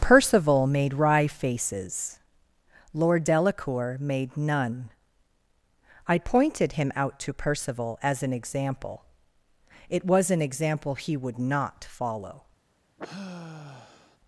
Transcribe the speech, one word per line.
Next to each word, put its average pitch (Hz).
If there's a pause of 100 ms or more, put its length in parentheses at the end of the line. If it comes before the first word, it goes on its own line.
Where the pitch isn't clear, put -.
Percival 151
made 139
wry 151
faces 110 (760)
Lord 165
Delacour 147
made 135
none. 127 (1160)
I 175
pointed 247
him 147
out 135
to 143
Percival 123
as 139
an 131
example 131 (840)
it 175
was 185
an 165
example 147
he 151
would 127
not 131
follow. 110 (1800)